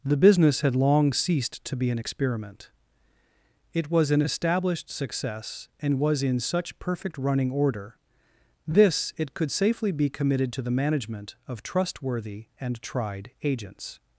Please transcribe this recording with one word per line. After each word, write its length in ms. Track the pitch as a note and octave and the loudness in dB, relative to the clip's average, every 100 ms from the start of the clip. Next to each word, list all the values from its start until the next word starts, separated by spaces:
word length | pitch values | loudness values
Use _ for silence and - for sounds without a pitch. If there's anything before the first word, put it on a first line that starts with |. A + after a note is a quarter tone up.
The 140 | C3+ C#3+ | 0 6
business 440 | F#3 F#3 D#3 C3+ | 8 8 6 4
had 140 | C#3 | 0
long 380 | B2+ C3+ D3 D3 | 2 4 4 4
ceased 500 | B2+ - D#3+ A#2+ - | 0 0 -2 -2 -10
to 100 | - | -8
be 140 | B2+ B2 | -2 -2
an 100 | A#2 | -2
experiment; 720 | - - C3 A#2 G#2 G2 - _ _ _ _ _ _ _ _ _ _ | -6 -4 -2 -2 -8 -16 -20 _ _ _ _ _ _ _ _ _ _
it 160 | E3 D3 | -6 0
was 200 | E3 D3 | 2 4
an 120 | D3 | 4
established 680 | C3 - E3+ F3+ F3+ E3+ - | 2 0 0 0 0 -4 -6
success 800 | - C#3 - B2+ A2 - - - _ | -8 -6 -4 -6 -6 -10 -14 -18 _
and 180 | D3 C3+ | 0 2
was 220 | D3+ D3 | 2 2
in 180 | C3+ B2 | 0 0
such 400 | - E3+ - - | 0 -4 -4 -8
perfect 380 | - F3+ F#3 D3 | -6 -4 -6 -4
running 340 | C3+ C3+ C3 | 0 2 0
order, 440 | C#3 C#3+ G#2+ G2+ _ _ _ _ _ _ _ - | 2 0 0 -12 _ _ _ _ _ _ _ 2
this 460 | D#3+ G3+ - - - | 6 6 4 -6 -6
it 160 | D#3 | -6
could 180 | - D3+ | -2 -4
safely 400 | - G3+ A#3 G#3+ | 0 0 2 -2
be 180 | D3 C#3+ | 0 -2
committed 420 | - C#3 C3+ C3 | 0 0 2 0
to 80 | A#2+ | -2
the 80 | A#2+ | -2
management 680 | B2 C#3+ D#3 G#2+ A2 G#2 - - | 0 0 -2 -4 -10 -10 -16 -12
of 140 | A#2+ | -10
trustworthy 840 | - F#3 F#3 - C3+ A#2+ G#2+ G2+ A2+ _ | -4 -2 -2 -4 -4 -4 -6 -12 -14 _
and 200 | B2+ A#2+ | -6 -6
tried 500 | - C3 G#2+ G2 G2+ _ | -4 -4 -4 -6 -12 _
agents. 580 | D3 B2+ G2 - - - _ | -4 -4 -6 -12 -16 -16 _